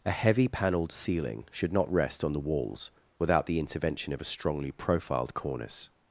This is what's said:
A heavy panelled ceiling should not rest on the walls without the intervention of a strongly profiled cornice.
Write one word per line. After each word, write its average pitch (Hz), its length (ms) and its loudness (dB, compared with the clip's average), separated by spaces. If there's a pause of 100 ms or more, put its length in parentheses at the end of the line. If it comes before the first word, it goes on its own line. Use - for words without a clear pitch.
A - 80 0
heavy 113 360 4
panelled 90 440 0
ceiling 69 600 -2
should 85 200 -2
not 92 200 2
rest 80 320 2
on 76 100 0
the 73 60 0
walls 69 500 -2 (300)
without 82 260 4
the 82 140 0
intervention 76 540 -2
of 65 80 -6
a - 100 -4
strongly 71 400 -2
profiled 67 640 -2
cornice. 62 560 -6 (180)